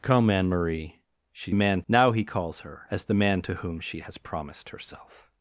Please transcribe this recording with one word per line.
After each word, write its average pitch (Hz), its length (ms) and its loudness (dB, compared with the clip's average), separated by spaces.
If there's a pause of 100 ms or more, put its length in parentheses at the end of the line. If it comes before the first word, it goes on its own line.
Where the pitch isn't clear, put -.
"Come, 120 300 4
Anne 92 180 2
Marie!" 82 540 -2 (280)
She - 220 -10
man. 101 340 4
Now 123 220 6
he 113 120 0
calls 87 380 -4
her - 300 -16
as 101 140 -4
the 107 100 0
man 101 260 4
to 90 140 -6
whom 85 240 -6
she 80 220 -10
has - 160 -14
promised - 540 -10
herself. - 680 -16